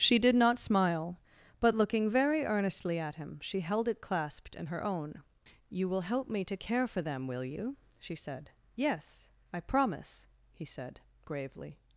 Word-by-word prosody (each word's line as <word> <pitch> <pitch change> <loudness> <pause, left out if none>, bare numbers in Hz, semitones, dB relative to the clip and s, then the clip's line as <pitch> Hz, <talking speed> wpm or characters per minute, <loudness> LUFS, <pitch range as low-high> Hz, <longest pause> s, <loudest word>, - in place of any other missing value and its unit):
She 245 - +9
did 245 +2 +7
not 240 0 +7
smile, 180 -6 +2 0.4
but 230 -1 +6
looking 215 0 +3
very 280 +5 +4
earnestly 195 -4 +1
at 155 -2 -4
him, 150 -2 -10
she 195 - -2
held 210 +6 0
it 225 - -1
clasped 160 -7 -4
in 170 - -8
her 170 +1 -5
own. 160 -7 -4 0.5
"You 185 0 -1
will 190 0 0
help 245 +8 -2
me 205 -3 -1
to 195 +1 -4
care 240 +6 0
for 195 -6 -3
them, 140 -5 -4
will 130 0 -4
you?" 210 - -6 0.2
she 175 - -9
said. 145 -3 -9 0.2
"Yes, 290 +5 -2 0.2
I 175 - -4
promise," 265 +10 0 0.3
he - - -10
said, - - -8 0.3
gravely. 135 - -8
190 Hz, 175 wpm, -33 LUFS, 160-230 Hz, 0.5 s, She